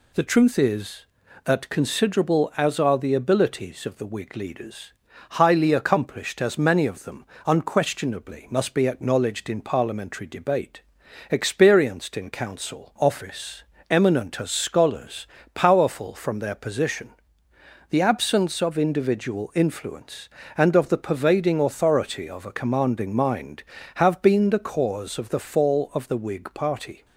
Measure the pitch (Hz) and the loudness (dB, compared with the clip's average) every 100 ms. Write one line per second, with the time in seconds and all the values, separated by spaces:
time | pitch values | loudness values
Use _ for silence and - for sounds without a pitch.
0 | _ - 160 233 240 208 131 104 101 - | _ -6 2 4 4 4 0 0 -8 -16
1 | _ _ _ - - 135 - - 135 - | _ _ _ -10 -2 -2 -2 -2 -2 0
2 | 220 196 165 165 147 - 147 147 143 139 | 0 0 2 2 0 0 -2 2 2 2
3 | 135 135 127 202 175 - 90 78 - - | 2 0 2 2 2 -2 -14 -10 -12 -10
4 | 104 107 87 113 95 82 113 - - _ | -10 -10 -10 -8 -10 -10 -16 -16 -20 _
5 | _ - - - 165 170 156 147 - 160 | _ -20 -12 4 4 6 4 2 2 2
6 | - - - - 120 - 151 175 127 92 | 0 -8 -14 -6 -4 0 2 2 0 -4
7 | - 67 - - - 160 - 196 170 - | -16 -18 -20 -8 0 0 2 0 0 -4
8 | 139 104 - 80 - 123 - 143 127 120 | -6 -6 -12 -18 -4 -4 -2 0 -2 -2
9 | 127 131 123 104 - 107 - 131 117 107 | 0 2 2 -4 -8 -8 -2 -2 0 -4
10 | 95 - 90 90 82 139 - - _ _ | -10 -12 -12 -10 -4 -4 -6 -18 _ _
11 | _ - - 147 - - 190 196 131 92 | _ -20 -4 -4 -4 6 8 8 4 -4
12 | - - 92 - 110 95 - 78 - _ | -10 -10 -10 -8 -10 -8 -12 -12 -18 _
13 | 143 - 95 - - - _ _ _ 160 | 0 0 -14 -14 -14 -16 _ _ _ 4
14 | 196 147 101 - 101 - - 175 165 90 | 4 2 -2 -10 -6 -6 0 2 2 2
15 | - - - - - - 180 190 143 - | -12 -16 -18 -20 -16 2 4 6 4 -2
16 | 101 - - 107 104 98 113 104 156 - | -14 -8 -8 -6 -6 -8 -8 -4 -4 -4
17 | - _ _ _ _ _ - - _ 151 | -14 _ _ _ _ _ -20 -20 _ 0
18 | 190 233 - 214 180 - 170 156 156 147 | 2 0 0 0 0 -2 -2 0 0 0
19 | 127 113 123 101 107 170 165 - 95 80 | 0 -2 -4 -8 -4 0 0 0 -12 -14
20 | - - - - - - 160 175 151 165 | -16 -20 -20 -20 -10 2 4 4 4 -2
21 | - 147 147 190 175 160 143 - 165 147 | -2 0 2 2 2 0 0 0 2 2
22 | - - 82 90 95 - 123 127 131 117 | 0 -8 -10 -12 -12 -6 -2 0 0 -2
23 | 95 113 139 104 69 73 - - - - | -2 0 0 -2 -8 -16 -20 -20 -18 2
24 | 180 175 196 202 202 208 - - 120 101 | 2 4 4 4 2 0 -2 -2 -2 -2
25 | 95 - 110 143 - 160 143 143 143 151 | -8 -10 -4 -6 -2 2 2 2 -2 -6
26 | - 123 107 98 87 - 151 135 - - | -4 -6 -4 -8 -10 -6 -4 -4 -10 -18
27 | _ | _